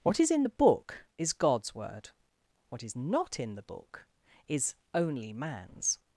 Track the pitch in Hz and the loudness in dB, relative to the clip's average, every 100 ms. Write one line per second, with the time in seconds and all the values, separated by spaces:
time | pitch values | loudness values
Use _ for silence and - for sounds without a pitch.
0 | 165 214 320 320 254 - 269 117 - - | 2 4 4 4 2 6 6 6 -2 -18
1 | - - 165 - 160 120 - 113 104 104 | -18 -6 -4 2 2 2 -2 -10 -10 -12
2 | - _ _ _ _ _ _ 117 117 123 | -18 _ _ _ _ _ _ -12 -10 -6
3 | 139 254 - - 113 101 - 90 - - | -2 -2 -2 -6 -8 -8 -12 -16 -16 -20
4 | - _ _ - - 147 - - _ 170 | -20 _ _ -20 -4 -2 -2 -6 _ 0
5 | 170 139 107 110 285 113 90 - - - | 0 -2 -6 -8 -8 -8 -12 -4 -4 -4
6 | _ | _